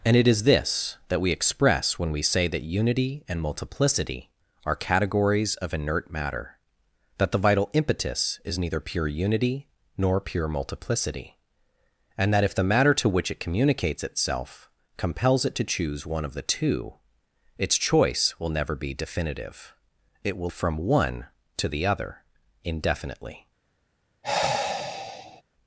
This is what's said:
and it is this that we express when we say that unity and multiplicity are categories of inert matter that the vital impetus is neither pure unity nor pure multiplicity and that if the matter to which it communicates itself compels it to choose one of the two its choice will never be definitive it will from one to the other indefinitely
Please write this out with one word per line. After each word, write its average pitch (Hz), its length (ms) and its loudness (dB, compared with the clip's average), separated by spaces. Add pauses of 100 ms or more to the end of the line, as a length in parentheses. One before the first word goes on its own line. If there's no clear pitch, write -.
and 117 140 6
it 120 100 8
is 110 160 4
this - 540 2 (120)
that 87 120 0
we 92 100 2
express - 680 2
when 85 120 0
we 76 100 -2
say 87 260 2
that 78 160 -2
unity 120 640 0
and 85 140 -2
multiplicity 76 880 -2 (340)
are 76 100 0
categories 101 840 2
of 90 160 -4
inert 78 380 -2
matter 71 460 -6 (600)
that 98 140 2
the 107 60 0
vital 101 360 4
impetus - 680 -2
is 85 140 -4
neither 82 220 -2
pure 80 280 -2
unity 107 600 0 (300)
nor 95 220 2
pure 82 280 -2
multiplicity 73 880 -4 (800)
and 104 160 2
that 104 100 4
if 98 120 0
the 95 80 2
matter 127 320 4
to - 140 2
which 90 200 0
it - 100 -8
communicates 92 640 0
itself - 680 -4 (280)
compels 123 480 2
it 131 100 0
to - 80 0
choose 73 420 -2
one 80 200 -2
of 67 80 -8
the 73 80 -6
two 67 520 -2 (680)
its - 180 0
choice - 640 2
will 82 100 -4
never 78 260 0
be 69 200 -6
definitive 73 800 -6 (480)
it 101 120 -4
will 87 160 -4
from 82 260 0
one 80 480 0 (320)
to - 100 -2
the 73 180 -2
other 71 340 -2 (440)
indefinitely 76 840 -4 (2250)